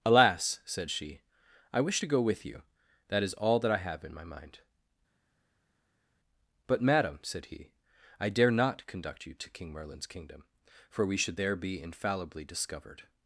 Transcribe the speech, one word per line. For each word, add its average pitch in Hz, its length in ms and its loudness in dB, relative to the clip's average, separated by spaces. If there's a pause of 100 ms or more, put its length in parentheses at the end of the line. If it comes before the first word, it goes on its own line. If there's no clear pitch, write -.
"Alas!" 117 600 6
said 85 240 -6
she, 76 320 -10 (500)
"I 123 100 0
wish 151 200 0
to - 80 -2
go 143 140 4
with 110 240 0
you; - 180 -12 (460)
that 101 140 2
is 95 100 -2
all 113 260 2
that 113 120 2
I 101 80 2
have 82 260 -8
in 76 100 -12
my 80 80 -12
mind." 80 380 -16 (2000)
"But, 123 160 2
madam," 123 400 2
said - 240 -10
he, - 280 -18 (440)
"I 104 120 -2
dare 117 200 6
not 120 360 0
conduct 78 400 -10
you 78 80 -14
to - 160 -16
King 82 220 -14
Merlin's 76 360 -12
kingdom, 76 380 -16 (440)
for 104 160 0
we 98 100 0
should 87 220 -2
there 98 200 0
be 92 260 -6
infallibly 85 640 -6
discovered." - 600 -10 (220)